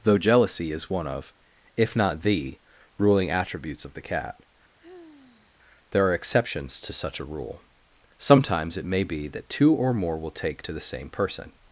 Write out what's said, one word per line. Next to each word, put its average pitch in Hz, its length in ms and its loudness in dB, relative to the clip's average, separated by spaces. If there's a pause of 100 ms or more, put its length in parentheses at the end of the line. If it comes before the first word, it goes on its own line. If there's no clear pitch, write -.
Though 104 140 6
jealousy 98 540 2
is 78 180 -8
one 87 180 -4
of 67 260 -8 (440)
if 113 180 2
not 87 300 0
the 85 360 0 (380)
ruling 101 340 4
attributes 82 560 -4
of 80 80 -14
the - 80 -12
cat, - 340 -6 (1600)
there 98 140 4
are 92 80 2
exceptions - 680 -2
to - 120 -8
such - 260 -6
a 78 40 -8
rule. 73 380 -10 (560)
Sometimes 87 580 4
it 92 100 -6
may 95 180 0
be 76 240 -6
that - 220 -12
two 151 240 4
or 127 200 0
more 85 240 -2
will 80 140 -6
take - 300 -6
to - 100 -10
the 78 80 -8
same 67 280 -6
person. - 440 -4 (200)